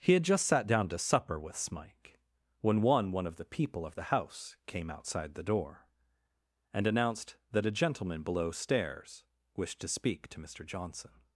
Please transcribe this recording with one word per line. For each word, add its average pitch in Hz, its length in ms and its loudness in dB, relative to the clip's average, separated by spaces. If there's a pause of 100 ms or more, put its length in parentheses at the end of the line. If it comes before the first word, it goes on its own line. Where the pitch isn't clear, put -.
He 175 100 8
had 180 100 6
just 185 240 2
sat 127 180 4
down 104 240 4
to 85 80 -4
supper - 420 0
with 76 160 -10
Smike, - 600 -10 (440)
when 107 200 6
one 113 300 6
one 92 160 0
of 82 80 -6
the - 100 -10
people 85 400 -2
of 78 80 -10
the - 160 -8
house - 560 -2
came 80 240 -6
outside 78 460 -6
the - 80 -8
door, 87 460 -2 (840)
and 101 140 2
announced 117 480 0 (160)
that 107 160 2
a 107 100 -2
gentleman 92 460 -2
below 85 260 0
stairs - 760 -4 (300)
wished - 260 -6
to - 60 -8
speak - 420 -4
to - 100 -14
Mister - 240 -14
Johnson. - 480 -10 (240)